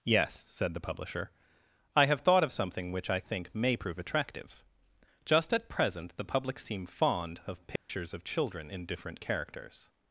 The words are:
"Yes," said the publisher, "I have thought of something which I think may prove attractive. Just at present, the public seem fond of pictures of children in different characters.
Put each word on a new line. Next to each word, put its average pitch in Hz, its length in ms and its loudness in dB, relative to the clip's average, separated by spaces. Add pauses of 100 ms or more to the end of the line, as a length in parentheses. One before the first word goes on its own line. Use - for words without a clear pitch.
"Yes," 104 300 4
said - 420 -4
the 85 80 -6
publisher, - 480 -4 (640)
"I 143 120 8
have 143 160 2
thought 180 240 8
of 131 80 -6
something 90 400 -2
which 92 160 -4
I 92 100 2
think 92 340 -6
may 120 220 2
prove 87 240 -6
attractive. - 640 -6 (640)
Just 160 280 4
at 220 140 -2
present, 87 480 -2
the - 100 -6
public 131 320 -2
seem 98 280 -4
fond 87 600 0
of - 220 -8
pictures - 460 -6
of 87 100 -8
children 87 480 -4
in 90 160 -8
different 85 360 -8
characters. - 680 -6 (220)